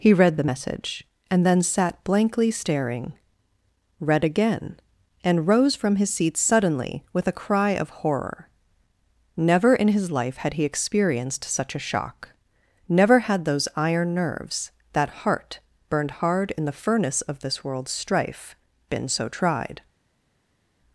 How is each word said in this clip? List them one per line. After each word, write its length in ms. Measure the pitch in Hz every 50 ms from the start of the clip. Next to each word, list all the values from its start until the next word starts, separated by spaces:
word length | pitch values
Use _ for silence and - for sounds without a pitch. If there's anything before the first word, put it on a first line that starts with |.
He 120 | - 214 208
read 260 | 175 185 175 156
the 120 | 151 170
message, 600 | 147 127 - - - - - - - - - - _ _ _ _ _
and 140 | 185 180 175
then 180 | 180 180 180 170
sat 420 | - - - 185 170 - _ _
blankly 460 | - 190 208 220 220 - 233 226 226
staring; 640 | 220 - - - 151 139 131 120 120 120 123 147 147 _ _ _ _ _ _ _ _ _ _ _ _ _ _ _ _ _
read 240 | 160 147 151 156 165
again, 560 | 160 156 - 214 226 185 - - - 180 _ _ _ _ _ _ _ _ _ -
and 220 | 180 175 170 156
rose 280 | 175 214 240 269 285 262
from 200 | - - 208 202
his 180 | 196 202 - -
seat 240 | - 170 165 -
suddenly 680 | - - - 226 220 202 175 151 127 - - - - _ _
with 160 | - 180 180 190
a 120 | 175 -
cry 300 | - - 208 196 202 208
of 200 | 190 - 156 -
horror. 580 | - - - 156 143 127 - - - - - _ _ _ _ _ _ _ _ _ _ _ _ _ _ _ _ _ _
Never 400 | - 165 165 175 180 196 247 262
in 100 | - 208
his 240 | 208 202 208 190 175
life 280 | 156 131 120 127 131 -
had 160 | - 147 143
he 100 | 156 151
experienced 800 | 143 - - - - - 202 208 180 135 120 127 - - - -
such 320 | - - - 135 - -
a 100 | - -
shock; 440 | - - 104 - - - _ - - _ _ _ _ _ _ _ _ _ _ _ -
never 420 | 170 180 196 208 247 247 226 -
had 140 | 202 175 156
those 240 | 160 143 143 - - _
iron 380 | 156 151 160 165 170 175 175 175
nerves, 580 | 180 180 147 - - - - - - - - _ _ _ _ -
that 280 | 156 147 - - -
heart, 380 | - 214 170 - - _ - - _ _ _ _ _ _
burned 280 | 156 151 147 143 - -
hard 320 | 165 170 175 190 196 196 - -
in 60 | 156
the 160 | 147 135 -
furnace 420 | - 208 226 233 175 131 - -
of 160 | - - 143 135
this 240 | - 135 - -
world's 300 | - 139 135 131 131 -
strife, 640 | - - - - 196 165 - - - - - - - _ _ _ _ _ _ _
been 180 | 135 117 120 131
so 200 | - - 113 113
tried. 540 | - - 190 175 156 123 - - - - _ _ _ _ _ _ _ _ _ _ _ _ _ _ _ _ _ _ _ _ _ _